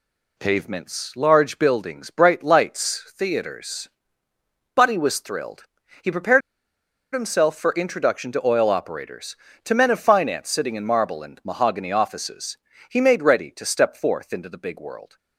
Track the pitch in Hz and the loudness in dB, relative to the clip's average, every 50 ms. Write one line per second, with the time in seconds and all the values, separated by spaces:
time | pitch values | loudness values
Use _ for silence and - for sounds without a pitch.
0 | _ _ _ _ _ _ _ _ - 101 98 98 - - 98 87 78 - - - | _ _ _ _ _ _ _ _ -4 -2 -2 -2 -2 -6 -12 -12 -10 -12 -12 -12
1 | - - - 123 139 156 156 151 151 131 - _ 156 139 127 113 98 90 76 71 | -12 -12 -8 -4 2 4 6 6 4 2 -2 _ 0 0 0 0 -4 -10 -14 -14
2 | - - _ - 170 175 170 - 139 147 165 156 113 - _ - - - - - | -18 -14 _ 4 4 4 4 2 2 4 4 4 4 2 _ -8 -6 -6 -6 -8
3 | - - _ - 196 196 165 113 82 78 69 58 - - - - - _ _ _ | -12 -20 _ -8 -4 -4 -2 -4 -4 -6 -14 -14 -14 -12 -12 -12 -14 _ _ _
4 | _ _ _ _ _ _ _ _ _ _ _ _ _ _ _ - 247 254 226 180 | _ _ _ _ _ _ _ _ _ _ _ _ _ _ _ 4 4 4 2 0
5 | 147 135 - - _ - 104 82 67 57 52 - - _ _ _ _ _ _ _ | 0 0 -2 -2 _ -8 -10 -8 -8 -10 -16 -20 -20 _ _ _ _ _ _ _
6 | _ 185 175 180 180 208 254 269 - _ _ _ _ _ _ _ _ _ _ _ | _ -4 -4 -4 0 4 2 2 2 _ _ _ _ _ _ _ _ _ _ _
7 | _ _ - 254 233 - - 180 156 156 156 - - 170 - 170 180 175 - 180 | _ _ -8 -8 -6 -4 0 2 2 2 0 -2 -4 -2 -2 -2 -6 -6 -6 0
8 | 147 123 110 - - 127 123 143 - 123 117 117 113 107 98 90 - - 82 76 | 0 0 0 -2 -8 -6 -6 -2 0 2 2 4 2 2 2 0 -2 -6 -12 -12
9 | 67 - 64 58 - - - _ _ _ - _ _ - 226 233 262 247 226 - | -12 -14 -16 -16 -16 -18 -18 _ _ _ -20 _ _ -2 2 2 4 2 2 2
10 | - - 208 196 165 120 87 73 _ - - 156 143 127 110 107 104 110 117 113 | 4 4 6 6 4 0 -4 -6 _ -6 -4 -4 -4 -4 -6 -6 -2 0 2 2
11 | 107 90 87 76 76 73 76 _ _ 92 87 - 123 113 95 98 95 90 98 107 | 0 0 -4 -12 -12 -14 -18 _ _ -12 -2 0 0 0 0 -2 -6 -2 0 0
12 | 104 - - - - - - - - - - _ _ _ _ - - _ - 247 | 0 -2 -4 -12 -12 -12 -12 -12 -14 -14 -14 _ _ _ _ -20 -20 _ -2 2
13 | 254 262 247 160 147 151 131 95 82 71 _ - 110 - - - 135 - - - | 4 4 2 4 4 4 4 4 2 -8 _ -10 -8 -6 2 2 2 2 2 -4
14 | - 131 95 71 - _ 110 92 85 92 87 90 - 92 80 - 78 71 64 55 | -2 -2 -2 -2 -4 _ -10 -10 -8 -12 -16 -12 -10 -12 -12 -10 -14 -14 -14 -14
15 | 52 _ _ _ _ _ _ | -18 _ _ _ _ _ _